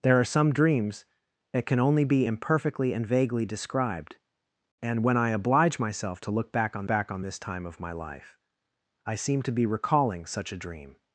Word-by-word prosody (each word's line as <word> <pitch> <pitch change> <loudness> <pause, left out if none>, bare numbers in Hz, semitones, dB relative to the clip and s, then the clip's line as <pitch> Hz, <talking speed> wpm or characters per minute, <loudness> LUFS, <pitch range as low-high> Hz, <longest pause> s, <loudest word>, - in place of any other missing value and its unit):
There 125 -1 +7
are 125 - +4
some 150 +2 +3
dreams 140 -8 +2 0.5
that 125 -2 0
can 130 - +2
only 145 +4 +4
be 135 -3 +3
imperfectly 135 +3 0
and 115 0 -3
vaguely 120 -1 +1
described; 110 - -4 0.7
and 115 -1 -1
when 125 -1 +4
I 115 -1 +2
oblige 135 +9 +3
myself 105 -6 -4
to 105 - -5
look 115 +2 -2
back 110 -2 -1
on 100 -1 -6
back 105 -1 0
on 95 0 -6
this 95 0 -8
time 90 -3 -8
of 85 -1 -13
my 85 -1 -8
life, 80 -5 -12 0.7
I 110 - -4
seem 135 +5 -1
to 130 - -3
be 120 0 +2
recalling 110 - +1
such - - -6
a 95 - -8
dream. 80 -6 -13
115 Hz, 195 wpm, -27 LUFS, 100-130 Hz, 0.7 s, There